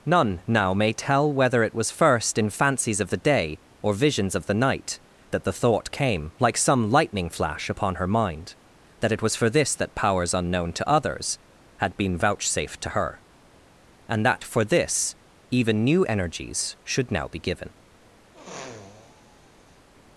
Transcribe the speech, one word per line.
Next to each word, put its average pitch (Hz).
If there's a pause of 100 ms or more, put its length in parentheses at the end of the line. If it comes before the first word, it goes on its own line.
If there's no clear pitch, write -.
None 143
now 104
may 107
tell 143
whether 127
it 107
was 110
first 127
in 107
fancies 120
of 95
the 95
day 92 (240)
or 104
visions 104
of 90
the 104
night, 113 (300)
that 95
the 95
thought -
came, 90
like 120
some 120
lightning 104
flash, 78
upon 95
her 92
mind, 92 (440)
that 110
it 110
was 110
for 117
this 135
that -
powers 92
unknown 90
to -
others 135 (400)
had 95
been 92
vouchsafed 90
to -
her; - (880)
and 107
that 117
for -
this, - (360)
even 113
new 175
energies 87
should -
now 78
be -
given. 78 (2500)